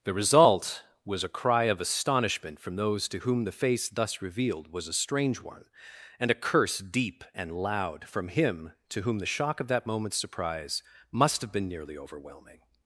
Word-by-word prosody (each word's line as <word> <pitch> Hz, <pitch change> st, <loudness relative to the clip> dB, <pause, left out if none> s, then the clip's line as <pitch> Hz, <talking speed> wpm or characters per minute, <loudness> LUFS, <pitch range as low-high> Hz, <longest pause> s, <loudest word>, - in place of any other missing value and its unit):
The 100 Hz, -, -3 dB
result 100 Hz, -1 st, +7 dB, 0.2 s
was -, -, -3 dB
a -, -, -7 dB
cry 120 Hz, -1 st, +3 dB
of 105 Hz, -4 st, +2 dB
astonishment 75 Hz, -2 st, 0 dB
from 90 Hz, -, -9 dB
those 105 Hz, -1 st, 0 dB
to -, -, -7 dB
whom 125 Hz, -1 st, 0 dB
the 95 Hz, -, -4 dB
face 125 Hz, -1 st, 0 dB
thus 115 Hz, -2 st, -2 dB
revealed 95 Hz, -4 st, -3 dB
was 85 Hz, +1 st, -8 dB
a 80 Hz, -, -9 dB
strange 140 Hz, +6 st, +1 dB
one, -, -, -16 dB, 0.5 s
and -, -, +2 dB
a -, -, +4 dB
curse -, -, +2 dB
deep 100 Hz, +3 st, -3 dB
and 90 Hz, -4 st, -7 dB
loud 95 Hz, +2 st, -4 dB
from 90 Hz, -, -5 dB
him 90 Hz, -, 0 dB, 0.2 s
to 105 Hz, -, -5 dB
whom 115 Hz, -2 st, -1 dB
the 90 Hz, -, -5 dB
shock 150 Hz, 0 st, -1 dB
of -, -, -5 dB
that 125 Hz, -1 st, 0 dB
moment's 110 Hz, -2 st, -3 dB
surprise 80 Hz, -5 st, -3 dB, 0.3 s
must 150 Hz, 0 st, +4 dB
have 125 Hz, -5 st, -8 dB
been 100 Hz, -1 st, -2 dB
nearly 75 Hz, -4 st, -10 dB
overwhelming. 75 Hz, 0 st, -17 dB
100 Hz, 185 wpm, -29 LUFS, 90-120 Hz, 0.5 s, result